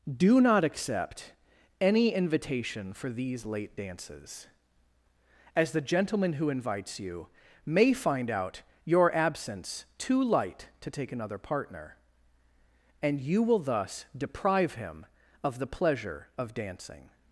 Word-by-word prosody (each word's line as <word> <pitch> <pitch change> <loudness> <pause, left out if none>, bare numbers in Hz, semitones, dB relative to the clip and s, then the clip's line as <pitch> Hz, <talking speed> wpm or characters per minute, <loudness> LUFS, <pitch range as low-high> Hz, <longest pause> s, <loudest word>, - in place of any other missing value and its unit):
Do 190 - +7
not 220 -7 +7
accept 155 - -3 0.5
any 220 +4 +5
invitation 140 - -2
for 135 - -7
these 125 0 -5
late 105 -1 -7
dances, 90 -7 -11 1.1
as 160 -1 +3
the 160 -1 0
gentleman 185 - +1
who 150 +1 -1
invites 125 -9 -5
you 85 -4 -10 0.4
may 215 - +6
find 130 - -1
out 95 -5 -4 0.2
your 175 +1 +6
absence 160 -1 -2
too 260 0 +2
light 250 - 0
to - - -8
take 140 -5 -7
another 105 -4 -7
partner, 95 - -7 1.0
and 145 -1 +1
you 175 - +2
will 230 -1 +4
thus 140 -6 -3
deprive 180 +4 +1
him 80 -9 -11 0.4
of 140 -4 -2
the 135 - -4
pleasure 135 - -2
of 120 -4 -6
dancing. 95 - -10
140 Hz, 130 wpm, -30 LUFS, 110-180 Hz, 1.1 s, Do